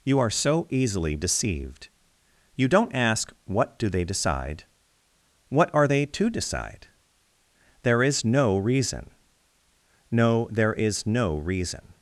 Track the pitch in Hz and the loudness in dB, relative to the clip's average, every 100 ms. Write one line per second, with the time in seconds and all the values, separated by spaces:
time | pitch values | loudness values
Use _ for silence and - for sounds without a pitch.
0 | 135 135 117 - 143 160 - 131 127 95 | 2 2 2 0 0 0 -2 -2 0 0
1 | 80 76 87 - 110 76 67 - - _ | -2 -2 -2 -2 -2 -4 -8 -14 -20 _
2 | _ _ _ _ _ - 127 185 233 131 | _ _ _ _ _ -2 2 2 2 0
3 | 120 110 - - - 98 123 _ 107 90 | 0 0 -4 -12 -4 -2 -2 _ -4 -2
4 | 90 98 - 69 65 76 - _ _ _ | -4 -4 -2 -4 -6 -12 -16 _ _ _
5 | _ _ _ _ _ 135 175 151 143 143 | _ _ _ _ _ 0 2 2 2 2
6 | 143 - 220 226 - 65 53 - - _ | 0 -2 -2 -2 -6 -6 -8 -14 -20 _
7 | _ _ _ _ _ _ _ _ 123 120 | _ _ _ _ _ _ _ _ 0 2
8 | 131 139 110 131 123 98 101 131 113 62 | 2 2 2 4 4 2 2 0 -2 -6
9 | - _ _ _ _ _ _ _ _ _ | -14 _ _ _ _ _ _ _ _ _
10 | _ 117 117 117 113 107 107 - 110 98 | _ 2 4 2 0 0 0 2 -2 0
11 | - 117 104 76 78 92 87 - - - | -2 0 0 -2 -2 -2 -4 -8 -16 -20